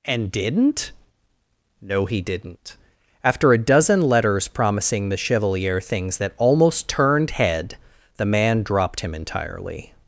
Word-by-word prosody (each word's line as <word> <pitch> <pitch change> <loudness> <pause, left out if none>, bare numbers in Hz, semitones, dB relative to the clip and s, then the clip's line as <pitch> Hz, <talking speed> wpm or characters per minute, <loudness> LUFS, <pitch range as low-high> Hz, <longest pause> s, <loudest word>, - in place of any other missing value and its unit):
"And 115 -8 -3
didn't?" 270 - 0 0.9
"No, 100 0 -2
he 110 -1 -4
didn't. 90 -2 -10 0.5
After - - +4
a - - +5
dozen 150 - +5
letters 115 - +2
promising 105 0 0
the 95 - -3
chevalier 95 -5 -1
things 95 -1 -3
that 100 0 -5
almost 160 +7 +3
turned 145 +2 +1
head, 80 -1 -2 0.4
the 105 - -3
man 110 +2 +1
dropped 95 -2 -2
him 85 - -8
entirely. 80 0 -10
105 Hz, 130 wpm, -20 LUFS, 95-125 Hz, 0.9 s, a